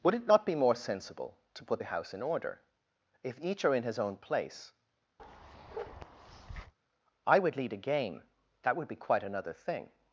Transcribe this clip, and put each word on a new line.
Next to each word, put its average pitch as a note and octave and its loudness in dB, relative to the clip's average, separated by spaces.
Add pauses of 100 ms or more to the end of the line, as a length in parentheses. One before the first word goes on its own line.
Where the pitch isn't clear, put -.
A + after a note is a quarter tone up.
Would F#3 4
it A#3 -6
not G#3+ 8
be F3+ 2
more B2+ 6
sensible F#2 -8 (160)
to - -16
put - -2
the - -8
house - -4
in F#2+ -8
order? C#3+ -4 (640)
If B2 -8
each F#3+ -2
are C#3+ 6
in A#2+ 2
his A#2 -4
own G2+ -2
place, - -6 (2500)
I D#3 8
would E3 2
lead B2 -2
a G#2 -6
game. G#2+ -2 (400)
That B2+ 2
would D3+ -6
be A2+ -10
quite G#2 0
another G2 -6
thing. - -8 (240)